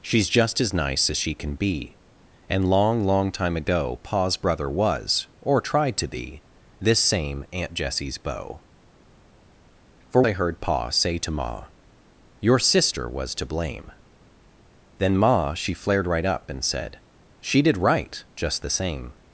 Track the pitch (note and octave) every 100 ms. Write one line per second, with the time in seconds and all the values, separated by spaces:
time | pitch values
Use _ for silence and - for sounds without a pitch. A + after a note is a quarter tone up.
0 | - A#2 F#2+ A#2 A2+ - A2+ F#2 C#2+ C2
1 | - - - D2 D2+ C#2+ G2+ D#2+ - -
2 | _ _ - - - F#2+ F#2 F#2+ G#2+ A#2
3 | G2 G2 G2 - F2+ E2 D2+ F2 C2 B1
4 | - G2+ F#2 - F#2+ D#2+ C#2+ D2+ G#2 C#2
5 | G1+ - - - - C#3 - D3+ C#3+ A2
6 | C2 B1+ B1 D2+ _ - - - G2 A2+
7 | - G2 D2 C#2 - F2+ E2+ E2+ C#2 -
8 | C#2 - D2+ A1 - - _ - - -
9 | - - - - - _ - - - -
10 | - B2+ B2 G2 F2 D#2+ - C#2+ A#1 -
11 | F2+ E2+ - D2+ A#1+ G#1+ - - _ _
12 | _ _ - - G#2 B2+ - F#3+ - -
13 | A#1+ C2 B1+ - C2 D#2 D#2+ A1 - -
14 | - _ - _ - _ - - _ -
15 | F#2+ F#2+ A2 A2+ C#2+ D#2+ - E2 - G2
16 | F2 E2 F#2 F2+ - C2+ - C2+ A1 -
17 | _ _ - _ - C3 D3+ G#2 G2+ C3
18 | - - - - D#2+ - C2+ - F#2 C#2+
19 | B1 - -